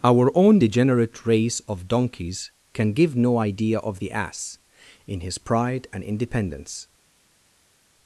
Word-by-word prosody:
Our 125 +2 +6
own 200 +4 +7
degenerate 120 0 +2
race 115 +1 +2
of 95 -3 -9
donkeys 115 -7 -3 0.2
can 105 -1 -1
give 160 -2 +2
no 120 0 +3
idea 110 +1 -1
of 105 -2 -7
the - - -9
ass - - -6 0.5
in 100 -3 -8
his 90 +1 -7
pride 125 +2 -2
and 95 -3 -10
independence. 105 - -6
115 Hz, 135 wpm, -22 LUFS, 105-125 Hz, 0.5 s, own